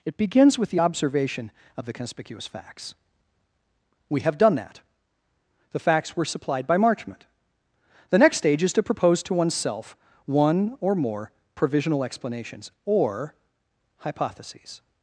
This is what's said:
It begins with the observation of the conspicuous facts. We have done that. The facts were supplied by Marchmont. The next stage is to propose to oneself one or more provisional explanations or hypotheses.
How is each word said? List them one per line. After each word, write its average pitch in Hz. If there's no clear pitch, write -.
It 160
begins 254
with 226
the 175
observation 139
of 113
the 117
conspicuous 113
facts. -
We 143
have 151
done 208
that. 104
The 151
facts 156
were 165
supplied 135
by 165
Marchmont. 208
The 185
next 311
stage 151
is 185
to 214
propose 175
to -
oneself 151
one 160
or 196
more 107
provisional 147
explanations 120
or 143
hypotheses. -